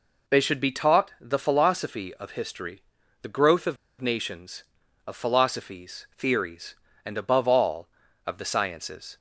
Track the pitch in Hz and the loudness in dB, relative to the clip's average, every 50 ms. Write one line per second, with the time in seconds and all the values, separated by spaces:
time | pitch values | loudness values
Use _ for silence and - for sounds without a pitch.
0 | _ _ _ _ _ _ 139 139 135 - 156 131 131 143 131 - - 151 160 185 | _ _ _ _ _ _ 2 2 4 2 -2 0 0 -4 -2 2 4 6 6 6
1 | 196 - - _ - 120 139 139 - 151 139 143 151 180 185 - - 123 - 113 | 4 0 -16 _ -6 -4 -4 -2 0 2 4 4 4 4 2 0 -6 -8 -8 -8
2 | 98 90 - _ 101 - - 123 113 - - - 95 85 85 _ _ _ _ _ | -8 -10 -10 _ -14 -10 -8 -8 -8 -8 -8 -10 -10 -10 -10 _ _ _ _ _
3 | _ _ _ _ - 110 101 135 143 151 170 175 - 180 143 _ _ _ _ _ | _ _ _ _ -14 -8 0 4 6 6 6 4 2 -6 -6 _ _ _ _ _
4 | 127 123 117 113 - - 95 85 90 92 - - _ _ _ _ _ _ _ _ | -4 -4 -2 -2 -4 -8 -10 -12 -14 -16 -18 -18 _ _ _ _ _ _ _ _
5 | _ - 104 - - 120 120 127 127 127 - 123 - - 101 90 90 90 - - | _ -16 -12 -6 -4 2 4 4 4 4 0 -8 -10 -12 -16 -16 -14 -16 -18 -20
6 | - _ _ _ - 131 127 110 95 85 82 - - - - _ _ _ _ _ | -20 _ _ _ -2 0 0 0 -2 -4 -10 -16 -18 -20 -20 _ _ _ _ _
7 | _ 110 104 107 98 - 127 131 117 123 123 127 110 87 78 82 85 _ _ _ | _ -8 -8 -8 0 2 2 2 4 4 4 4 4 2 -2 -6 -12 _ _ _
8 | _ _ _ _ _ - 87 95 98 - - 110 101 95 85 80 - - 87 85 | _ _ _ _ _ -10 -8 -8 -8 -4 -2 -2 -2 -2 -6 -10 -12 -14 -14 -16
9 | - - - _ | -16 -20 -20 _